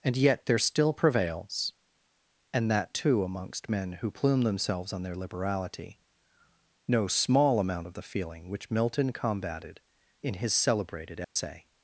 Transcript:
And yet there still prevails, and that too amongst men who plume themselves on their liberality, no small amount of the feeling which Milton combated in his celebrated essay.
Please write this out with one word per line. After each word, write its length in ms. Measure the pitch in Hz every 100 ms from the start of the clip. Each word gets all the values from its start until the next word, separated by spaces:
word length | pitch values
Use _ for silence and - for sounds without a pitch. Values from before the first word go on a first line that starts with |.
And 140 | 143 127
yet 280 | 139 123
there 140 | - 117
still 340 | - - 151
prevails, 800 | 151 165 120 87 82 98 - - _ _ _ _ _ _ _ _
and 200 | 123 113
that 240 | 107 90
too 280 | - 156 117
amongst 480 | 92 92 95 - -
men 240 | 104 92
who 160 | 90 110
plume 320 | - 139 135
themselves 500 | 117 98 - 90 92
on 100 | 95
their 140 | 92 90
liberality, 840 | 92 90 95 98 90 - 90 - _ _ _ _ _ _ _ _ -
no 180 | 120 98
small 540 | - - 131 143 117
amount 260 | 92 87 85
of 80 |
the 80 | 90
feeling 460 | - 104 85 82 87
which 220 | 98 -
Milton 420 | 110 117 - 131
combated 680 | - 120 101 90 80 80 - _ _ _ _
in 120 | 139
his 200 | 95 113
celebrated 680 | - - 107 92 82 82 85
essay. 460 | 87 - 80 80 _ _